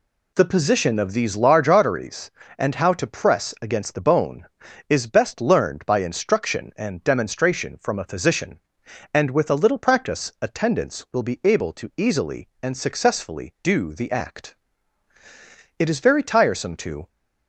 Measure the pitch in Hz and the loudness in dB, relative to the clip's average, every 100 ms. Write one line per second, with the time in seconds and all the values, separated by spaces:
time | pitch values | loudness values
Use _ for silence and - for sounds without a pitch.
0 | _ _ _ - 180 190 147 240 135 107 | _ _ _ 4 4 4 2 2 2 0
1 | 98 110 117 101 120 160 135 185 139 80 | -2 -2 -2 2 6 6 6 4 4 -4
2 | 64 - - _ - - 135 147 170 180 | -8 -14 -18 _ -20 -4 -4 2 0 0
3 | 127 - 208 120 - - 110 110 98 - | -6 0 2 2 -2 -10 -4 -4 -4 -2
4 | 95 165 80 62 - _ - - _ 147 | 2 2 0 -8 -20 _ -20 -20 _ 0
5 | 117 202 247 - 123 175 90 71 - 104 | 4 2 2 -4 2 4 2 -4 0 0
6 | 87 - - 214 - 101 - - 107 87 | 0 -8 0 0 0 -6 -8 -10 -10 -4
7 | - 127 110 - 175 175 69 67 - 101 | 0 0 -2 0 0 0 -8 -10 -8 -6
8 | 92 90 156 170 - - _ _ - - | -8 -2 0 0 -8 -16 _ _ -20 -20
9 | - 151 143 139 151 143 208 277 - 165 | -2 0 2 0 0 2 2 2 0 0
10 | - 82 - _ 113 - 226 147 71 - | -2 -8 -8 _ -8 -4 -2 -2 -4 -10
11 | - 127 117 123 190 214 87 - - - | -8 -6 -4 -2 0 0 -2 -8 -12 -4
12 | 226 156 80 64 - _ 127 131 - - | -2 0 -4 -8 -14 _ -8 -6 -8 0
13 | 240 - - 78 65 _ 165 185 82 78 | 0 0 -10 -12 -12 _ -2 -2 -2 -8
14 | 117 123 82 - - _ _ _ _ _ | -6 -4 -6 -14 -20 _ _ _ _ _
15 | _ _ - - - - _ _ 160 151 | _ _ -20 -20 -20 -20 _ _ -2 2
16 | 247 294 - 226 165 92 90 82 87 73 | 2 2 2 2 2 0 -8 -8 -8 -10
17 | - _ _ _ | -12 _ _ _